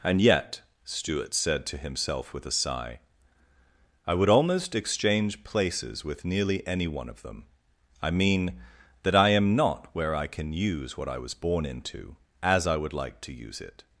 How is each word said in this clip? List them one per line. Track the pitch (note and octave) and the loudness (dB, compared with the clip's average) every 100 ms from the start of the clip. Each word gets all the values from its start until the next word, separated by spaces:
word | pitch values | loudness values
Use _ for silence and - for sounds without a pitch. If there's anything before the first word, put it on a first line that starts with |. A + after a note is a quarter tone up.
And | F2+ F#2+ | 2 6
yet," | A2 D#2 - - _ _ | 6 6 2 -14 _ _
Stuart | - - - D2+ - | -12 -10 -4 -4 -2
said | - E2+ C#2+ - | -2 0 -2 -4
to | C#2+ | -8
himself | C#2 C2+ - C#2 - | -8 -6 -4 -4 -6
with | C#2 | -10
a | C#2 | -4
sigh," | - - B1 A#1+ A#1+ _ _ _ _ _ _ _ _ _ _ - | -2 -2 -4 -8 -14 _ _ _ _ _ _ _ _ _ _ -2
I | |
would | F2+ G2 | 4 8
almost | A2+ E3 F#3 - | 6 6 0 -2
exchange | A2+ - - G#2+ G#2 G#2 - | -4 -4 -2 2 2 0 -4
places | - G#2+ F#2 - A#1 A1 | -4 0 0 -2 -8 -10
with | D2 D2 | -8 -6
nearly | F2 F#2+ G2 G2 - | -2 0 0 -2 -2
any | F2+ E2+ | -4 -2
one | C#2+ A#1+ | -6 -10
of | A1 | -14
them. | - G#1+ - _ _ _ _ _ | -14 -16 -20 _ _ _ _ _
I | D#2 | -2
mean, | F2 G2 F#2+ F2+ - - - - _ | 2 4 2 0 -6 -18 -20 -20 _
that | F#2+ | 4
I | G2 G#2 | 6 6
am | G#2 G2+ | 6 4
not | A2+ C3+ C#2+ - | 4 2 0 -8
where | E2 D#2 | -4 -2
I | D#2 D2 | -2 -4
can | - D#2 | -6 -6
use | D#2+ G#2 D#2+ B1+ - | -2 -2 -2 -6 -8
what | C2+ | -8
I | B1+ | -8
was | B1 | -10
born | - E2+ E2+ | -4 0 0
into | D2 B1 - - - - _ _ | -2 -6 -10 -12 -16 -20 _ _
as | F#2 F#2+ | 2 4
I | E2+ D#2 | 4 0
would | D2+ | -2
like | D2 C2 - | -6 -8 -10
to | - | -16
use | B1+ A1 - | -14 -14 -14
it." | G1+ - _ _ | -14 -18 _ _